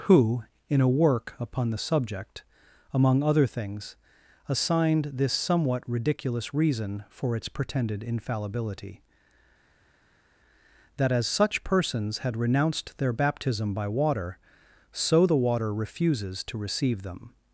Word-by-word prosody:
who, 120 - +6 0.2
in 140 -2 +3
a 130 - +5
work 130 -4 +3
upon 120 +1 -3
the 110 - -3
subject, 110 - -3 0.5
among 135 +1 +4
other 150 -3 +4
things, 105 -3 -8 0.5
assigned 155 +1 +2
this 135 -1 0
somewhat 145 -10 +1
ridiculous 120 0 -2
reason 110 -10 -1
for 120 -3 -3
its 115 - -5
pretended 115 -6 -3
infallibility: 110 -2 -5 2.0
"That 130 -1 +2
as 120 -3 +2
such 210 +1 +2
persons 115 - 0
had 125 -3 -4
renounced 135 +7 0
their 130 -3 0
baptism 115 -5 -1
by 105 +1 -3
water, 105 - -1 0.5
so 165 +3 +5
the 160 -4 +3
water 120 -4 +1
refuses 110 - -2
to - - -8
receive 110 +1 -2
them." 100 +6 -13
125 Hz, 125 wpm, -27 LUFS, 110-145 Hz, 2.0 s, who